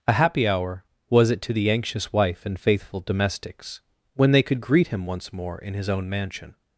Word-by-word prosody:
A - - +5
happy 155 -7 +3
hour 90 -1 -2 0.3
was 120 -1 +7
it 120 - -2
to 120 - -3
the 105 -1 +1
anxious 110 -2 -2
wife 95 -4 +1
and 95 -3 -6
faithful 100 -2 0
domestics, 95 -2 -4 0.3
when 135 0 +5
they 140 0 +8
could 135 0 -2
greet 155 +9 +3
him 100 -5 -6
once 90 +1 -8
more 90 -2 -8
in 100 -1 -10
his 100 0 -5
own 95 -2 -3
mansion. 100 -1 -7
100 Hz, 205 wpm, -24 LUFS, 95-115 Hz, 0.3 s, they